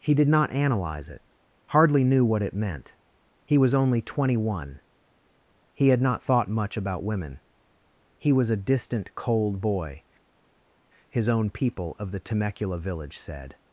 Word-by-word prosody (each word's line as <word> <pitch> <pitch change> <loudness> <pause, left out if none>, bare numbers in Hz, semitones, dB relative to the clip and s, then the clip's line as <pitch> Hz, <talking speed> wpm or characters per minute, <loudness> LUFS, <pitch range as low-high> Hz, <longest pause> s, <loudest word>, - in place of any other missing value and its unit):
He 150 - +3
did 150 0 +4
not 150 -1 +4
analyze 100 - -1
it; - - -15 0.5
hardly 150 -3 +5
knew 130 -1 +5
what 110 -2 +1
it 100 - -4
meant. 95 - -6 0.5
He 145 - +2
was 135 -2 +5
only 130 -3 +3
twenty 130 +3 0
one. 90 -11 -4 0.9
He 135 - +3
had 125 -2 +4
not 130 -1 +1
thought 120 -6 +2
much 110 0 -2
about 95 -2 -4
women. 95 -10 -5 0.8
He 145 - +1
was 125 -4 +3
a 100 -3 -2
distant, 120 -4 -1
cold 105 -5 -1
boy, 80 -8 -3 1.1
his 115 -2 -1
own 115 -3 +2
people 100 -5 -4
of 105 -3 -7
the 95 -1 -6
Temecula 105 -4 -3
village 80 -5 -7
said. 70 -2 -9
110 Hz, 155 wpm, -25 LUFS, 95-130 Hz, 1.1 s, hardly